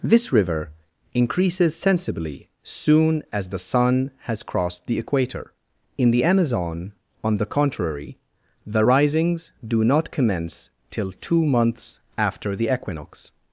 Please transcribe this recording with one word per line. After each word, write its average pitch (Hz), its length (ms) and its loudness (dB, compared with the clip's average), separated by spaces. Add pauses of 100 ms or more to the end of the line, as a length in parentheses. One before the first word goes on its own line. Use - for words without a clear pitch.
This 220 280 4
river 85 400 2 (420)
increases 170 640 2
sensibly 82 760 -2 (140)
soon 156 580 2 (100)
as 98 180 -4
the 95 100 -4
sun 127 520 0 (100)
has 113 200 -4
crossed - 460 -4
the 117 100 -2
equator; - 560 -4 (440)
in 123 120 4
the 120 140 2
Amazon, 104 680 0 (300)
on 110 140 2
the 101 80 0
contrary, 98 720 -2 (480)
the 110 180 0
risings 151 720 2 (140)
do 113 160 2
not 139 300 2
commence 92 580 -2 (200)
till 98 200 -4
two 165 340 0
months 117 540 0 (180)
after 101 380 -2
the 113 180 -2
equinox. - 600 -8 (200)